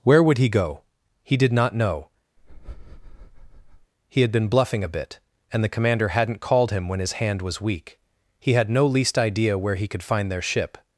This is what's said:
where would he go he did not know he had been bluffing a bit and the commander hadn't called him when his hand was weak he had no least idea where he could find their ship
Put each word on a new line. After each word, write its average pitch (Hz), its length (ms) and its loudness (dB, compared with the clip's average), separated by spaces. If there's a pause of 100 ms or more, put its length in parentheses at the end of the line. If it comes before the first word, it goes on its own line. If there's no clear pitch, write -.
where 151 200 8
would 156 160 4
he 127 100 4
go 92 320 -2 (420)
he 139 140 0
did 123 160 4
not 120 220 2
know 95 340 -2 (2000)
he 131 120 2
had 120 100 4
been 110 160 0
bluffing 117 360 0
a 87 60 -6
bit 78 300 -10 (320)
and 110 120 -2
the 107 60 -2
commander 113 400 0
hadn't 113 320 -2
called 123 300 2
him 90 180 -4
when 95 100 -2
his 92 140 -4
hand 104 280 -2
was 92 200 -6
weak 101 380 -6 (400)
he 131 140 0
had 117 160 2
no 131 180 2
least 131 320 0
idea 110 380 0
where 98 180 -2
he 98 120 -4
could 92 160 -8
find 101 280 -2
their 90 100 -4
ship - 380 -4 (180)